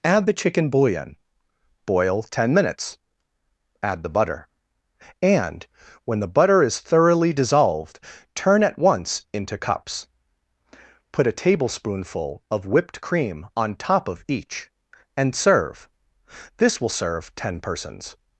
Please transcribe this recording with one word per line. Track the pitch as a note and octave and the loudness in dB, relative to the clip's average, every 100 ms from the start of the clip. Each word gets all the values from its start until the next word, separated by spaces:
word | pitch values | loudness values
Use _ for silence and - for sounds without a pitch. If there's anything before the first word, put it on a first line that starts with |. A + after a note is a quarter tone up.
Add | D#3+ G#3 | 4 4
the | G3+ | 2
chicken | G#3 F#3 E3+ D#3 | 0 0 0 2
bouillon, | C3+ C3+ E2 C2+ D2+ _ _ _ _ _ _ | 2 2 0 -8 -18 _ _ _ _ _ _
boil | - F#2 F#2 G2+ | 0 2 2 0
ten | A2+ - A#2 | -4 -2 2
minutes, | F3 C3+ - - - _ _ _ _ _ _ _ _ | 2 0 -4 -14 -16 _ _ _ _ _ _ _ _
add | G2+ F2+ | -6 -4
the | E2 F2 | -2 0
butter, | G2 C2+ - _ _ _ _ _ - _ | 0 -2 -12 _ _ _ _ _ -20 _
and, | F#3 F#3 E2+ E2+ - _ - - - | 2 2 0 -8 -20 _ -20 -14 -4
when | G#2+ | -4
the | G2 | 0
butter | F#2+ F#3 G3 | 2 4 4
is | B2+ - | 4 -2
thoroughly | - D#3+ E3+ E3+ E3+ | 0 4 4 4 2
dissolved, | C#3+ B2 C#3+ A2+ D#2 D#2 - - - _ | 0 2 4 2 0 -10 -18 -20 -20 _
turn | - F#3+ G#3 | -4 2 4
at | G#3 - | 2 2
once | F3+ A#2 E2+ - _ | 2 2 -4 -10 _
into | G#2+ G2 G2+ | -8 -8 -8
cups. | - - - - - _ _ _ _ _ _ - - _ _ | -6 -6 -6 -14 -14 _ _ _ _ _ _ -20 -20 _ _
Put | - B2+ | 0 0
a | |
tablespoonful | - F3 F#3+ B2 - A2 G2 F#2 - D2 D2 _ | 2 0 2 0 -4 -6 -6 -6 -8 -8 -10 _
of | G#2+ F#2+ | -6 0
whipped | C3+ F3 - | 0 0 -16
cream | - F3 A#2+ D#2 F2+ - | -6 -4 -4 -8 -8 -4
on | A2 G2+ | -4 -4
top | - F#3+ - | -2 -2 -2
of | F2 - | -10 -6
each, | B2+ - - - _ _ - _ - | -6 -6 -16 -16 _ _ -20 _ -2
and | C3+ | -2
serve. | B2+ G3 D#3 D2 - - _ _ _ _ - - _ | 2 4 4 0 -10 -20 _ _ _ _ -20 -20 _
This | A#3+ - | 0 0
will | A#2 | -4
serve | - F2 E2 - - | -4 -4 -4 -8 -10
ten | G#2+ F2 | -8 -8
persons. | F#2+ E2 - G1+ - - _ | -8 -8 -10 -16 -18 -20 _